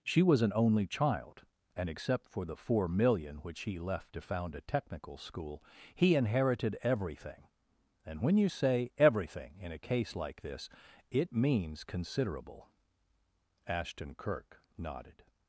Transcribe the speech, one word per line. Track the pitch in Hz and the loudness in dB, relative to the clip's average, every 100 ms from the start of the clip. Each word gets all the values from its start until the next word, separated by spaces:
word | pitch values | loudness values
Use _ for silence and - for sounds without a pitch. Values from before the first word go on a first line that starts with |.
She | - 160 | 2 4
was | 185 135 | 6 6
an | 110 | 6
only | 104 113 107 95 | 4 6 6 2
child, | - 147 87 - - - _ _ | 0 0 0 -6 -20 -20 _ _
and | - 87 | -6 -4
except | 78 - 127 _ | -4 -2 -2 _
for | 107 | -8
the | 82 | -6
four | 78 - 113 90 | -8 0 2 2
million | 90 123 104 73 73 | 2 4 2 -4 -10
which | 85 82 | -10 -8
he | - 87 | -6 -4
left | 90 90 - | -4 -4 -6
to | 92 | -12
found | - 92 87 | -6 -6 -4
a | 73 | -8
technical | - 143 - 78 - 71 | -4 -4 -4 -12 -12 -14
school, | - - 76 76 - - - | -10 -8 -8 -10 -14 -20 -20
he | - 185 | 2 4
inherited | 151 113 120 131 120 113 98 | 4 2 2 2 0 -2 -2
everything. | 120 120 90 73 - - - _ _ _ _ _ | -2 0 -2 -6 -12 -14 -20 _ _ _ _ _
And | - 78 | -12 -2
when | 120 | 2
you | 208 202 | 4 2
say | - 135 123 120 - | 2 2 2 -2 6
everything | 147 107 85 - 67 80 | 6 6 -4 -10 -14 -12
in | 90 | -12
a | 80 | -12
case | - 123 110 | -4 -2 -2
like | - 76 - | -4 -6 -8
this, | 78 69 - - - - _ | -10 -10 -12 -18 -20 -20 _
it | 127 - | -2 0
means | 113 139 123 82 78 | 2 4 2 0 -8
considerable." | - 90 85 - 117 71 60 - - _ _ _ _ _ _ _ _ _ - | -6 -6 -4 -2 -2 -4 -8 -18 -20 _ _ _ _ _ _ _ _ _ -6
Ashton | 87 82 - 73 | -4 -4 -10 -12
Kirk | - 104 80 - - _ - | -8 -6 -6 -10 -20 _ -10
nodded. | 82 64 - - _ _ | -10 -10 -14 -20 _ _